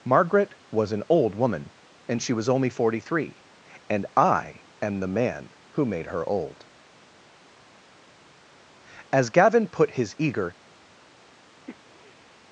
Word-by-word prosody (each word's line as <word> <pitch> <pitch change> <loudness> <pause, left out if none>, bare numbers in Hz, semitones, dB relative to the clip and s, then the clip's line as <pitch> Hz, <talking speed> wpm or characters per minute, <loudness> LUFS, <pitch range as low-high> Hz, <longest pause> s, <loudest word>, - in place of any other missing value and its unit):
Margaret 185 +10 +4 0.2
was 110 -1 0
an 105 -1 -3
old 155 - +4
woman, 110 - -1 0.4
and 120 - -2
she 130 - -1
was 110 +2 -2
only 130 -1 +2
forty 115 -2 0
three: - - -4 0.4
and 105 -2 -2
I - - +3 0.2
am 105 -2 -3
the 95 - -4
man 95 - -3 0.2
who - - -1
made - - -5
her - - -5
old. - - -5 2.5
As 135 -3 +4
Gavin 220 - +6
put 155 -4 +2
his 120 -7 -4
eager 155 -3 -2
120 Hz, 120 wpm, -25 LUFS, 105-140 Hz, 2.5 s, Gavin